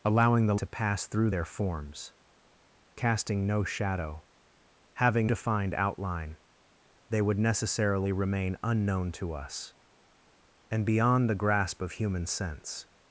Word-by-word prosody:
Allowing 115 +1 +5
the 105 - +3
to - - -4
pass 100 -3 -2
through 110 +1 +1
their 90 -5 0
forms, 80 -7 -6 0.8
casting 105 -3 0
no 105 0 +1
shadow, 90 -6 -3 0.7
having 115 -2 +4
defined 110 -5 0
outline, 90 -5 -3 0.7
they 110 -1 +2
would 105 0 +2
necessarily 105 -3 +2
remain 95 -1 -1
unknown 100 -6 0
to 85 -2 -6
us, 70 -2 -8 1.0
and 110 -2 0
beyond 120 +2 +4
the 110 - +2
grasp 100 -2 +1
of 90 - -5
human 95 -6 -2
sense. 85 -4 -5
100 Hz, 125 wpm, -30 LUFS, 95-110 Hz, 1.0 s, Allowing